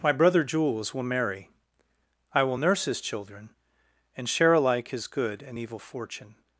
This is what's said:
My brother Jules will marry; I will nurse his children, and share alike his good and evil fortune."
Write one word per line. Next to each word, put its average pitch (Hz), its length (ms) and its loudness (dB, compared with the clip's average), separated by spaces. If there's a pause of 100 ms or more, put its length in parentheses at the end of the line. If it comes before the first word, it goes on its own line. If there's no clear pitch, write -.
My 151 80 6
brother 165 320 6
Jules 135 520 -2
will 131 80 -4
marry; 120 460 -4 (800)
I 139 120 4
will 131 140 0
nurse 165 300 0
his 127 160 -2
children, 104 480 -10 (640)
and 123 140 -6
share 165 240 4
alike 127 360 2
his 120 180 -8
good 110 340 -4
and 120 180 -12
evil 113 220 -10
fortune." 110 560 -14 (240)